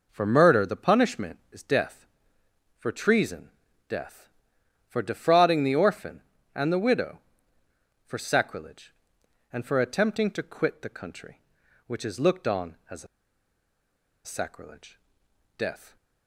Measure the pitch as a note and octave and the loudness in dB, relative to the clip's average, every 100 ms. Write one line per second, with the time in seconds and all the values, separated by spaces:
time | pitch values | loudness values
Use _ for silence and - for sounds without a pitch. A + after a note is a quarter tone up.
0 | _ - G#2 B2+ E3+ A#2 F#2+ G#2+ - A3+ | _ -6 2 6 8 6 0 -2 2 4
1 | B3 - F2+ D#2 _ - - C3 E2 - | 2 -2 -10 -12 _ -20 -2 -2 -2 -12
2 | _ _ _ _ _ _ _ _ A#2+ - | _ _ _ _ _ _ _ _ -10 -2
3 | - A3+ A#2 E2 - _ _ _ _ F#2+ | 2 2 0 -6 -18 _ _ _ _ -8
4 | B1+ - _ _ _ _ _ _ _ B2 | -8 -18 _ _ _ _ _ _ _ -8
5 | G#2 A2 - E3+ F3 D#3+ C3+ C#3 G3+ - | -6 -4 4 6 6 4 0 2 2 0
6 | - D2+ _ _ _ - D3 F3+ A3+ G3 | -16 -18 _ _ _ -6 -2 0 0 0
7 | D#2+ D#2+ _ _ _ _ _ _ _ _ | -2 -12 _ _ _ _ _ _ _ _
8 | _ A#2+ - C#3 - F#2 D#2 D2+ - _ | _ -12 0 0 0 -8 -14 -20 -20 _
9 | _ _ _ _ _ B2 - C3+ B2 - | _ _ _ _ _ -12 -2 -2 0 0
10 | G#3+ G#3+ G#3+ - - - D#3 - - - | 0 0 -2 -4 -10 -4 -4 -4 -16 -14
11 | - - - - _ _ _ _ _ A#2+ | -16 -16 -20 -20 _ _ _ _ _ -8
12 | A2+ F#2+ D#3+ F3+ A#2 F#2+ F2 E2 _ F2+ | -8 0 0 2 -2 -2 -6 -14 _ -16
13 | - _ _ _ _ _ _ _ _ _ | -16 _ _ _ _ _ _ _ _ _
14 | _ _ - - E2+ - E2 D2+ - _ | _ _ -14 -10 -10 -10 -20 -20 -20 _
15 | _ _ _ _ _ - F#2 - - _ | _ _ _ _ _ -8 -6 -6 -20 _
16 | _ _ | _ _